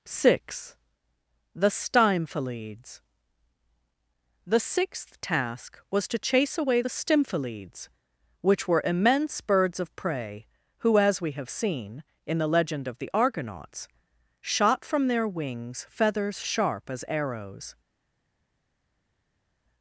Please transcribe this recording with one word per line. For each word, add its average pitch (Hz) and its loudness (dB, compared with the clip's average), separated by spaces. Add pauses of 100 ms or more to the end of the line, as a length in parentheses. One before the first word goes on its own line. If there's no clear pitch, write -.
Six, - 0 (760)
THE 185 2
STYMPHALIDES. 135 0 (1500)
The 214 4
sixth - -4
task 127 -4 (120)
was 196 0
to 233 -2
chase 262 2
away 262 2
the 247 0
Stymphalides, 131 -2 (520)
which 196 2
were 170 4
immense 233 2
birds 185 2
of - -6
prey 117 -6 (320)
who, 226 4
as 202 4
we 160 -2
have 131 -8
seen 131 -4 (220)
(in 160 0
the 156 2
legend 151 2
of 120 -8
the 139 -8
Argonauts), 147 -4 (520)
shot - 2
from 277 0
their 233 2
wings 127 -6
feathers 208 0
sharp 147 -2
as 127 -8
arrows. 117 -6 (2000)